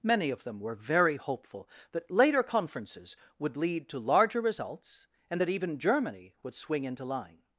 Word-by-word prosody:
Many 220 -10 +3
of 125 - -7
them 110 -4 -9
were 115 +3 -6
very 155 - +4
hopeful 125 -7 -8 0.2
that 165 0 -6
later 260 +8 +7
conferences 155 - -3 0.2
would 150 0 -4
lead 165 +2 -2
to 140 -4 -5
larger 225 - +5
results 400 - -4 0.2
and 175 0 -2
that 180 -1 +2
even 185 -5 -2
Germany 95 - 0
would 130 - -9
swing 150 -3 -1
into 130 0 -7
line. 125 -11 -7
155 Hz, 175 wpm, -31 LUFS, 125-210 Hz, 0.2 s, later